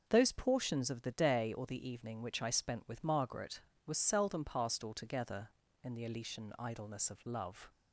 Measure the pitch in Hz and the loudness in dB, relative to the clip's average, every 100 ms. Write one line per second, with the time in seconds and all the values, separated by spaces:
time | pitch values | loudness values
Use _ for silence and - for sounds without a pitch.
0 | _ 226 254 - - 262 - 143 127 120 | _ 8 8 4 2 2 2 0 0 -2
1 | 127 - 156 123 113 107 127 127 127 117 | -4 4 6 6 2 -2 -4 -6 -6 -6
2 | 113 110 120 - 113 - - 120 - 120 | -8 -6 -6 -2 0 0 0 -6 -6 -4
3 | 160 156 131 110 101 - - _ - 156 | 2 2 2 -4 -8 -10 -16 _ -6 0
4 | - 208 202 170 147 135 117 - 110 110 | 2 2 2 0 -2 0 0 0 -4 -8
5 | 113 131 120 98 110 _ _ _ 131 117 | -4 -4 -2 -6 -8 _ _ _ -8 -6
6 | 117 117 110 - 107 - 120 113 104 101 | -4 -4 -6 -8 -10 -6 -6 -6 -8 -4
7 | - 101 120 120 92 - - _ _ | -6 -4 -6 -4 -4 -8 -18 _ _